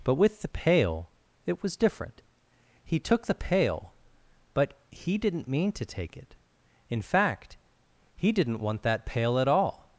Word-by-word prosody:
But 130 - +3
with 210 +5 +4
the - - -5
pail 85 - +2 0.4
it 90 - -3
was 195 -3 -2
different. 220 0 -1 0.6
He 165 - -1
took 230 +5 +1
the - - +1
pail, - - 0 0.6
but - - +2 0.2
he 185 +5 -2
didn't 185 - -2
mean 160 +10 +1
to - - -6
take 90 -6 -9
it. - - -19 0.5
In 115 -2 -2
fact, 75 - +1 0.6
he 200 +6 +3
didn't 115 - 0
want 105 0 -3
that 115 -2 0
pail 120 0 0
at 130 +1 +3
all. 145 - +2
140 Hz, 160 wpm, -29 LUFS, -, 0.6 s, with